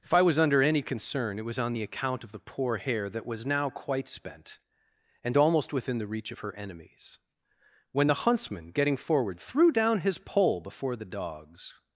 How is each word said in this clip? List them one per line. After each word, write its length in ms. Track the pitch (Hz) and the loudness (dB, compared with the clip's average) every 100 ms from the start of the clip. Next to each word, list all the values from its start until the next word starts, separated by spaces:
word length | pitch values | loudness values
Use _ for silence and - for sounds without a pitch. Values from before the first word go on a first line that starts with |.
If 100 | - | 4
I 80 | 175 | 4
was 180 | 180 147 | 6 6
under 220 | 156 139 | 6 6
any 200 | 139 156 | 4 2
concern 560 | - 117 - 139 113 101 | 0 -6 -2 -2 -2 -2
it 80 | |
was 140 | 113 117 | -4 -2
on 140 | 120 | -2
the 100 | 117 | -2
account 420 | 107 - 131 127 | -4 -4 -4 -4
of 80 | 104 | -8
the 60 | 101 | -14
poor 400 | - - 127 107 | -10 -4 -2 -2
hare, 320 | 135 113 101 | -2 -2 -2
that 160 | 110 117 | -6 -6
was 180 | 113 | -6
now 260 | 120 143 143 | -2 0 -2
quite 380 | - - 135 135 | -4 -4 -4 -4
spent 500 | - - 82 - - _ _ _ _ _ _ | -12 -12 -14 -18 -20 _ _ _ _ _ _
and 140 | 123 135 | 2 4
almost 360 | 151 165 - | 6 4 2
within 260 | 143 123 120 | -4 -2 -4
the 80 | 104 | -4
reach 260 | 110 - | -6 -6
of 80 | 110 | -8
her 140 | 104 | -10
enemies; 640 | 101 101 87 87 _ - - _ _ _ _ _ _ _ | -8 -12 -12 -16 _ -18 -18 _ _ _ _ _ _ _
when 180 | 135 143 | 2 2
the 160 | 143 | 4
huntsman 460 | 233 240 - 92 82 | 2 2 -2 -8 -4
getting 260 | 143 143 135 | 0 0 0
forward 440 | - 151 110 87 | 0 0 0 -6
threw 300 | - 262 339 | -6 4 4
down 300 | 233 220 214 | 4 2 2
his 180 | 175 180 | 0 -4
pole 420 | - - 175 90 | -2 2 2 2
before 360 | 87 - 135 120 | -6 -6 -6 -4
the 80 | |
dogs. 760 | 98 101 87 78 78 85 - - _ | -6 -4 -6 -8 -14 -16 -16 -16 _